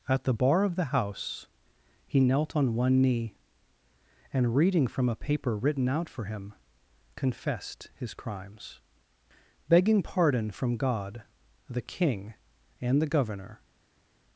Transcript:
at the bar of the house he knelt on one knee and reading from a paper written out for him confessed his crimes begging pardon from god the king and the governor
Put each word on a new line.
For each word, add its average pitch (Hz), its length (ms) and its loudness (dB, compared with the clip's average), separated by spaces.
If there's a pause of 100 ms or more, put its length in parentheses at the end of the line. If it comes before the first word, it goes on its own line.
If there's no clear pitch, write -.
at 131 140 0
the 127 100 2
bar 143 320 2
of 180 120 0
the 170 100 0
house 110 600 -4 (600)
he 135 120 2
knelt 135 360 2
on 131 180 2
one 127 280 4
knee 120 340 0 (960)
and 123 240 2
reading 165 320 4
from 127 220 0
a 113 60 -2
paper 135 420 -2
written 131 320 0
out 160 180 -2
for - 160 -10
him 101 300 -8 (640)
confessed - 800 -6
his - 200 -8
crimes 101 680 -12 (880)
begging 185 340 6
pardon 127 500 0
from 120 260 -2
god 110 460 -4 (460)
the 120 120 -4
king 110 520 -2 (460)
and 127 220 2
the 156 60 0
governor 107 520 -2 (760)